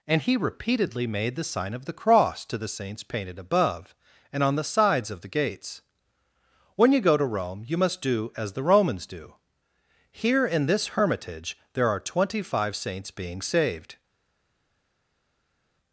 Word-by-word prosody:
And 160 +1 +3
he 255 +1 +2
repeatedly 200 - -1
made 110 +3 -2
the 165 - -4
sign 95 - -4
of 125 +2 -9
the 170 - -7
cross 220 +5 +4
to 115 - -5
the 110 0 -7
saints 105 +2 -8
painted 100 -5 -7
above 95 -1 0 0.4
and 140 0 0
on 140 0 +3
the 155 - -1
sides 185 - +3
of 95 -5 -10
the 100 - -13
gates. 110 -2 -4 0.9
"When 235 +7 +7
you 275 - +4
go 165 -7 +5
to 145 - +1
Rome 100 -3 -5
you 165 - -2
must 185 0 +1
do 120 -4 -1
as 105 -3 -5
the 135 - -5
Romans 180 - +4
do. - - -15 0.8
Here 255 +3 +2
in 155 -9 0
this 205 +5 +2
hermitage 90 - -2 0.2
there 125 -2 +2
are 105 -2 0
twenty 190 - -1
five 105 -7 -2
saints 95 -1 -6
being 90 -1 -9
saved. 150 - -1
130 Hz, 165 wpm, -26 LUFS, -, 0.9 s, When